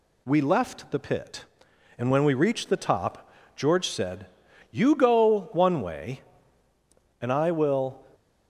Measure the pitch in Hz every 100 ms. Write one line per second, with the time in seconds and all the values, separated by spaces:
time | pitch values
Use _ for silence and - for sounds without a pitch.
0 | _ _ 123 151 139 208 247 - - 139
1 | - 98 - - - _ _ _ _ -
2 | 123 139 147 127 196 233 - 185 - 110
3 | 101 - - - - - 139 180 180 -
4 | 92 90 95 _ _ - _ 113 254 294
5 | 247 233 220 214 175 165 185 170 90 76
6 | 90 131 - _ _ _ _ _ _ _
7 | _ _ 120 135 165 165 147 139 131 127
8 | - _ _ _